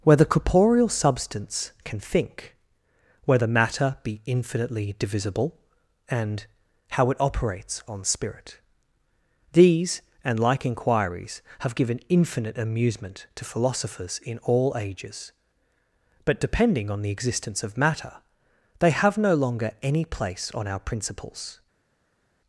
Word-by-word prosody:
"Whether 155 0 +9
corporeal 210 +10 +5
substance 125 - -1
can 105 - -8
think," 100 - -3 0.7
"whether 125 -3 +5
Matter 115 +4 +2
be 110 -4 -8
infinitely 120 -4 -3
divisible," 105 -2 -3 0.5
and 105 -2 -3 0.4
"how 130 -1 +3
it 135 - -4
operates 115 -7 -2
on 105 -4 -10
spirit" - - -3 0.9
these 175 +1 +7 0.2
and 115 -4 -1
like 125 +4 +2
inquiries 110 -7 -1 0.2
have 130 -3 -4
given 120 -2 0
infinite 135 -10 +1
amusement 110 -4 -3
to - - -10
philosophers 115 -6 -3
in 115 -1 -9
all 125 +2 +2
ages; 100 -5 -9 0.9
but - - +1
depending 205 - +1
on 100 0 -5
the 100 - -3
existence 115 0 -3
of 115 -1 -9
Matter, 150 +3 0 0.6
they 175 - +6
have 200 +8 +3
no 200 -5 +4
longer 120 -6 -1
any 150 +4 +1
place 105 - -6
on 110 - -5
our 95 -1 -5
principles. 110 +2 -8
120 Hz, 120 wpm, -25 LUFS, 105-140 Hz, 0.9 s, Whether